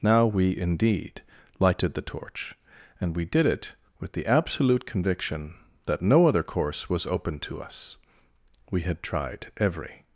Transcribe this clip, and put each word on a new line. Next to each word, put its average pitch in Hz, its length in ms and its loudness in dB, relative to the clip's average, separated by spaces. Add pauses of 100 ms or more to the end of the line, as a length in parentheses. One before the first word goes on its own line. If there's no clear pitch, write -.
Now 113 240 6
we 95 320 2
indeed 90 640 0 (380)
lighted 90 340 2
the - 80 -4
torch, - 540 -12 (440)
and 85 160 -2
we 85 80 0
did 156 220 2
it - 300 -2 (240)
with - 140 -10
the - 120 -4
absolute 127 640 2
conviction 85 680 -2 (320)
that 80 160 -2
no 135 240 6
other 101 180 4
course - 460 -4
was 87 160 -2
open 82 360 -4
to - 200 -10
us. - 360 -8 (760)
We 92 100 0
had 82 220 -4
tried - 540 -6
every 85 480 -4 (100)